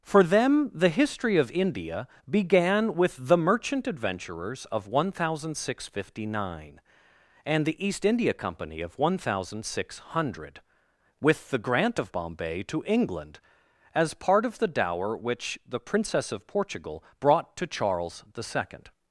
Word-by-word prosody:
For 200 -1 +8
them 255 - +5
the 185 +3 +5
history 245 - +2
of 140 -6 +3
India 130 - -2 0.2
began 200 +2 +4
with 180 +1 +3
the 130 +8 +6
merchant 235 - +1
adventurers 95 - -5
of 110 -2 -5
one 145 - +1
thousand 160 -3 -3
six 130 -3 -5
hundred 100 - -7
fifty 110 0 -5
nine 75 -3 -13 0.6
and 155 +1 +2
the 160 +5 -1
East 195 -2 -2
India 230 +4 +3
Company 80 -2 -7
of 85 0 -9
one 165 +7 +2
thousand 100 - -4
six - - -5
hundred, 130 - -5 0.6
with 150 +1 +3
the 135 - +1
grant 160 - +2
of 95 - -4
Bombay 85 +1 -5
to 155 - -4
England 190 - -1 0.6
as 160 0 +3
part 200 +5 +4
of 250 - -4
the 225 - +3
dower 100 - -1
which 120 +1 -4
the 120 - -5
Princess 210 0 -1
of - - -8
Portugal 200 - -5 0.2
brought 145 +4 +4
to 180 - -3
Charles 85 - -2
the - - -8
Second. - - -6
155 Hz, 155 wpm, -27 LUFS, -, 0.6 s, For